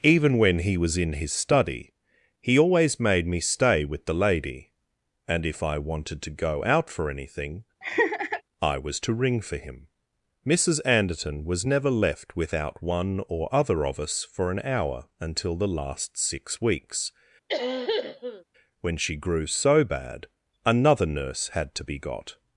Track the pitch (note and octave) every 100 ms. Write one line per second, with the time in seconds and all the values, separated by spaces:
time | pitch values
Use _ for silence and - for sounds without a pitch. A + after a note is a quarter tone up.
0 | D3+ E3 D3 B2 G#2 F2 F#2 F2+ E2+ F2
1 | E2 D2 D#2 - - C#3+ D#2+ B1 - _
2 | _ _ _ _ - C3 E3+ F3 D#3 -
3 | A2+ F#2 E2+ F2 - - B2+ E2 D2 D2
4 | - E2 G#2 E2+ C2+ B1+ - _ _ _
5 | _ _ - E2+ D#2+ - D#2+ D2+ D2+ D#2
6 | D2+ D2+ - D2 D#2+ D2 G#2+ D3+ D#3+ -
7 | D2+ C#2 C2+ - C#2+ E2+ - _ - -
8 | G4+ G#4 - - _ _ D2+ C#2 C#2+ -
9 | - A2+ B2+ A#2+ - C#2+ C#2 B1+ - _
10 | _ _ _ _ B2+ E3+ - D3 C3 A#2
11 | F#2+ D#2+ - D2 D#2 F2+ A#2 C#3 C#3 A#2
12 | F#2 - - - D#2+ D#2 D2+ - E2+ F2
13 | F#2+ G2 - E2 D#2 C3+ C#3+ E2+ C#2+ C2+
14 | D2+ - - - F2+ F#2+ C#3 B2+ D2+ B1+
15 | - _ E2 D#2+ F#2 E2+ G2+ D#2+ C#2 C2+
16 | - - - C#2+ - - A2+ F2+ _ -
17 | - _ _ _ _ D4 B3 B3+ B3 A4
18 | - - B3 G#3 _ _ _ _ F2 E2
19 | - D2+ F2+ E2 D#2 - C#3 D#3 C3 C2
20 | B1+ A#1+ - _ _ _ A#2 A#2 C#3+ C#3+
21 | E2+ D2 C2+ - - E2+ C#2+ - - C#2+
22 | C#2+ A1+ - - _